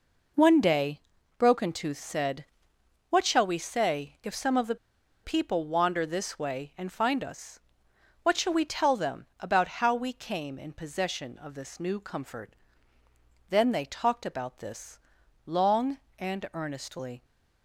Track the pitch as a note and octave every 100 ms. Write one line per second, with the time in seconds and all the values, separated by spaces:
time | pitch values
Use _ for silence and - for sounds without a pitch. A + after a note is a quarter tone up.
0 | _ _ _ - D#4+ E4 F#3+ D3 C#3+ D3
1 | _ _ _ _ A#3+ B3 F#3 D#3+ D#3 C#3+
2 | - D#3+ C#3 C#3 - _ _ _ _ _
3 | _ F4+ - C4 F#3+ E3+ - A#3+ G3+ D3
4 | C#3 _ G#3 - C4+ B3+ A3+ A#3 _ _
5 | _ _ - D#4+ D#4 F3+ D#3 E3 F3 F3
6 | D#3+ F3 G3 - C#3+ C3 C#3+ - F#3 -
7 | A3+ C4+ - - - - _ _ _ _
8 | _ _ E4 F4 F#4 E4 D4+ - D4 B3
9 | D3 C3 - _ F3+ F#3+ F3+ - A#3+ A#3+
10 | B3+ B3 - F#3 D3 C3+ D3 - D#3 E3+
11 | F3+ - C3 - D3+ C#3 C3+ - F3 G3+
12 | G3+ D#3 C3 A#2+ G2+ _ _ _ _ _
13 | _ _ _ _ _ G3 B3 F#3 C#3+ -
14 | A#3 A#3 F#3 - B2+ _ G#2+ G2 - -
15 | _ _ _ _ - F3 F#3+ G#3+ C4 C#4
16 | _ _ F#3+ F#3+ F#3+ E3 D#3 C#3 - -
17 | B2+ B2 _ _ _ _